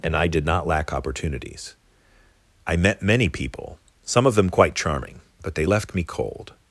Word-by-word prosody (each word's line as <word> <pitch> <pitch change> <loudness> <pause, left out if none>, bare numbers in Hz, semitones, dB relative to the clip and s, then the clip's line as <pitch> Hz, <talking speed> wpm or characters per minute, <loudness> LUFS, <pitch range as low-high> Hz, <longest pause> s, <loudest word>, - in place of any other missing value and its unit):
"And 85 0 0
I 85 +3 +3
did 80 -3 -1
not 80 - +1
lack - - -1
opportunities. 75 -7 -7 0.9
I 80 - 0
met 95 +5 +2
many 110 +1 +4
people, 65 -4 -9 0.2
some 120 +2 +3
of 130 -5 +5
them 100 -4 +4
quite - - +4
charming. - - -3 0.2
But - - -9
they 75 - 0
left 105 +4 +1
me 90 -3 -1
cold. - - -8
85 Hz, 180 wpm, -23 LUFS, 80-105 Hz, 0.9 s, of